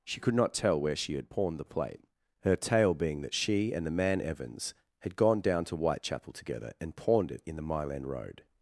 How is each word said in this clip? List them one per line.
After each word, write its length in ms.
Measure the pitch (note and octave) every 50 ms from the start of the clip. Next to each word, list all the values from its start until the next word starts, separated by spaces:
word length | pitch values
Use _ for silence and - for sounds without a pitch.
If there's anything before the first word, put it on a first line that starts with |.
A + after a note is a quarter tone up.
| _
She 160 | - - -
could 160 | - B2+ A#2
not 180 | A#2+ A#2 - -
tell 260 | - - G2+ E2+ D2
where 160 | C#2+ D2+ D2+
she 200 | - - - D2+
had 160 | C#2 B1+ _
pawned 300 | - G#2 G2 F2 E2 D2
the 60 | D2
plate, 360 | _ - E2 D2 G#1 G1+ - - _ _ _ _ _ _ _
her 140 | _ G2 F#2
tale 380 | - - - A#2 A2+ A2 F#2+ E2+
being 280 | D2 E2+ D#2+ D2+ D2
that 120 | C#2+ - -
she 400 | - - - G#2 G2+ G#2 A2+ -
and 120 | E2+ D#2+
the 60 | D#2+
man 300 | D#2+ F2+ F#2 F#2+ F#2+ F#2
Evans 520 | - D#2+ D#2+ - C2 A#1 A1+ - - - - _ _ _ _ _
had 160 | - G2 F2+
gone 260 | - A2+ A2 A2+ G#2+
down 240 | F#2 G#2 F2+ E2+ E2+
to 100 | - F2
Whitechapel 580 | D#2+ D#2+ D#2+ D2 - - - D2+ C2 _ - -
together 400 | - - D2+ B1+ A1+ A1 A1+ - _
and 160 | - E2 -
pawned 360 | - - - A#2 A2 F2+ C2+
it 100 | B1+ - _
in 100 | E2 D#2+
the 60 | D#2
Mile 320 | D#2 D#2+ D#2+ D2+ D2+ C#2+
End 160 | C#2 C#2 C2 C2+
Road. 360 | C2+ B1 G1+ G1+ G1+ - _ _ _ _